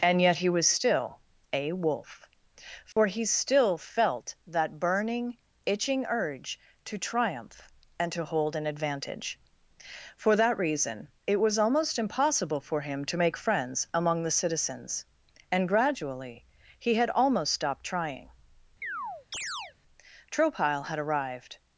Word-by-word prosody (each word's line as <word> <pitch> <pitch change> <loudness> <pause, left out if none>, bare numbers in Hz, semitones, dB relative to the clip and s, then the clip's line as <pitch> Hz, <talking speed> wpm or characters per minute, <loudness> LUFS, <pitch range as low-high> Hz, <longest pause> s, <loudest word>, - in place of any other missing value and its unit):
And 180 +1 +6
yet 180 -1 +6
he 180 +1 +2
was 170 -2 +5
still - - +3 0.3
a 145 +4 -1
Wolf, 160 -5 -3 0.6
for 220 -1 +4
he 215 +3 -2
still 225 -3 +4
felt 225 +6 -1
that 160 -2 -1
burning, 230 +7 -1 0.3
itching 260 +5 0
urge 150 - -3 0.3
to 210 - -6
triumph 230 -3 -3 0.3
and 170 0 0
to 170 -1 -3
hold 155 0 -1
an 155 -1 -3
advantage. 150 -2 -4 0.8
For 215 -1 +4
that 225 +2 +4
reason, 150 - -1 0.2
it 200 - +4
was 220 +1 +3
almost 285 +6 +3
impossible 215 - +1
for 150 +2 -3
him 140 -1 -5
to 170 - -2
make 170 -1 +2
friends 130 - 0
among 170 0 +2
the 165 - -2
Citizens; 165 -1 0 0.5
and 185 0 +2
gradually 145 - 0 0.3
he 235 -2 +2
had 235 +1 +3
almost 255 +2 +3
stopped - - -2
trying. - - -5 2.0
Tropile 155 - +1
had 155 -2 -5
arrived 140 -5 -3
175 Hz, 130 wpm, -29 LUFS, 150-225 Hz, 2.0 s, And